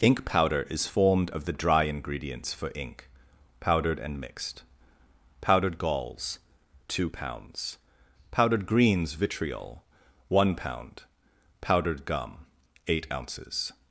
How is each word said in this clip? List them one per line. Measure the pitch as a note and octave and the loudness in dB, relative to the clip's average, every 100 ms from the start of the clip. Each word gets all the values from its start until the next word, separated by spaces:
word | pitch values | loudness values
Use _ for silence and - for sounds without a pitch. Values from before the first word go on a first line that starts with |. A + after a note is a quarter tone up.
Ink | A#2+ B2 | 6 4
powder | - F2+ D#2+ D2 | 2 2 4 2
is | - D#2 | -2 -4
formed | - - G2 F#2 F2 | -2 4 6 6 0
of | D#2 | -4
the | D2+ | -6
dry | D2+ F2 D#2+ | -2 2 4
ingredients | D2+ D2 D2 C#2+ C#2 B1 - | 2 -2 -6 -6 -6 -8 -10
for | - D#2+ | -8 -8
ink, | D2 B1+ - - - _ _ _ _ | -8 -10 -14 -20 -20 _ _ _ _
powdered | - E2 D#2 D#2+ | 0 2 2 -2
and | D2 C#2+ | -6 -8
mixed. | B1 - - - - _ _ _ _ _ _ _ | -10 -12 -14 -14 -20 _ _ _ _ _ _ _
Powdered | - F#2+ F#2 E2 | 2 2 2 -2
galls, | E2 C#2 A#1+ A#1 - - _ _ _ - - | -2 -2 -4 -10 -12 -12 _ _ _ -20 -8
two | - E2+ | -4 -4
pounds; | - C#2 A1+ G1+ - - - _ _ _ _ _ | -4 -8 -8 -12 -12 -12 -12 _ _ _ _ _
powdered | - A#2 A2+ F#2+ | 2 2 2 2
greens | A2+ A#2+ F#2+ D#2+ | 6 6 4 0
vitriol, | D#2 G2+ - D2+ G#1+ G1+ - _ _ _ _ _ | -2 -2 -2 -6 -6 -10 -14 _ _ _ _ _
one | F#2+ G2 | 4 4
pound; | E2+ C#2+ A#1 A#1 - - _ _ _ _ _ | 2 -6 -8 -12 -20 -20 _ _ _ _ _
powdered | - F2+ E2 D2 | 0 2 2 -4
gum, | - D2 A1+ G1+ - _ _ _ - | -4 -6 -6 -14 -20 _ _ _ -2
eight | D#2+ - | -2 -2
ounces. | C2+ B1 - A#1 - - - _ | -8 -8 -14 -10 -10 -10 -14 _